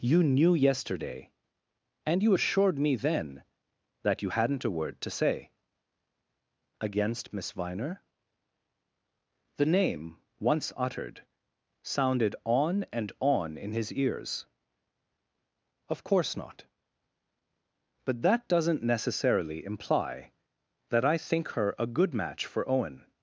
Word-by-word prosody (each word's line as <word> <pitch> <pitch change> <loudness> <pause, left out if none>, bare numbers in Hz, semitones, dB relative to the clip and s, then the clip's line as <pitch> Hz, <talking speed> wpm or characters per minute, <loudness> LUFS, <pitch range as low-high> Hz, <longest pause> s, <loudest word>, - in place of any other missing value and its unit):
"You 160 +9 +6
knew 155 +4 +6
yesterday; 135 - 0 0.8
and 175 +5 +2
you 220 -2 +6
assured 190 -3 +4
me 145 -2 +3
then 110 - -2 0.6
that - - +1
you - - -1
hadn't 120 +4 0
a 115 - +1
word 80 -4 -4
to - - -4
say" - - 0 1.3
"Against 105 +2 -2
Miss 100 -4 -5
Viner?" 100 - -5 1.5
The 145 - +3
name, 150 - +1 0.2
once - - +1
uttered, - - -5 0.6
sounded 130 -6 +1
on 150 - +2
and 110 -3 -3
on 95 - +1
in 105 - -7
his 115 -1 -2
ears. 135 -1 -2 1.4
"Of - - -4
course - - +2
not. - - -11 1.4
But 125 -2 -2
that 235 +7 +4
doesn't 170 -6 +2
necessarily 110 -8 +1
imply 100 0 -2 0.6
that 115 +1 +3
I 155 +4 +4
think 165 0 -2
her 100 -2 +1
a 115 - -1
good 165 +6 +2
match 110 - -3
for - - -2
Owen." 80 - -1
130 Hz, 120 wpm, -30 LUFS, 105-160 Hz, 1.5 s, You